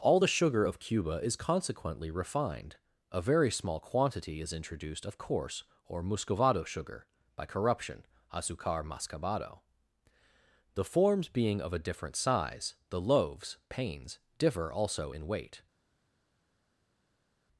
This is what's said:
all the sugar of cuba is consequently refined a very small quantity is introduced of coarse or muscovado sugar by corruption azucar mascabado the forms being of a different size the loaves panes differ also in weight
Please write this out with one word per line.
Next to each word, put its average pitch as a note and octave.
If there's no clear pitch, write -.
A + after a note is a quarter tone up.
all E3
the F#3
sugar A#2+
of -
cuba E2+
is -
consequently E2
refined F2
a F#2
very C3+
small E2+
quantity G2+
is D#2+
introduced D#2+
of G2+
coarse -
or F2
muscovado G2+
sugar -
by D2
corruption -
azucar E2
mascabado D#2
the G2
forms F#3+
being G#2
of F2
a F2
different D#2+
size D#2
the F#2
loaves F#2+
panes D#2
differ F2+
also F#2
in D2+
weight F2